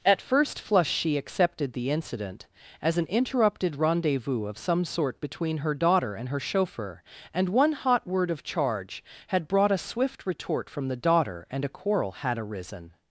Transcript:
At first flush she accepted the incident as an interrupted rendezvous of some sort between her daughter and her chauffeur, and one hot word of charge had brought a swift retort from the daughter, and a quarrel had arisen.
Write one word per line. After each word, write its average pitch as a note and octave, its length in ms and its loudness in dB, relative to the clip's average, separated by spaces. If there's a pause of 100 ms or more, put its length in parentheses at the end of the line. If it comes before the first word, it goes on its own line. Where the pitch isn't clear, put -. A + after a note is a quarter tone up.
At G3 180 6
first C#4+ 380 0
flush F3+ 300 2
she - 260 0
accepted C#3+ 580 0
the B2+ 180 -2
incident G#2 560 -4 (340)
as D#3+ 160 0
an E3 80 2
interrupted G#3+ 720 0
rendezvous C#3+ 720 0
of G#2 120 -6
some F3 260 0
sort D3 380 -2
between D#3+ 380 -4
her D3 160 -2
daughter D3+ 400 2
and A#2+ 140 -6
her C#3 100 -2
chauffeur, A#2 640 -4 (320)
and F3+ 140 0
one C4+ 240 4
hot C4 340 0
word F3+ 240 0
of D#3 100 -4
charge A2+ 600 -4 (240)
had F3 200 0
brought G3 240 4
a F#3+ 60 2
swift - 480 -4
retort - 460 -2
from C#3 160 -4
the B2+ 100 -2
daughter, A#2+ 540 0
and C3+ 120 -2
a C#3 60 -2
quarrel D3 440 -2
had A#2+ 260 -2
arisen. F#2+ 540 -8 (160)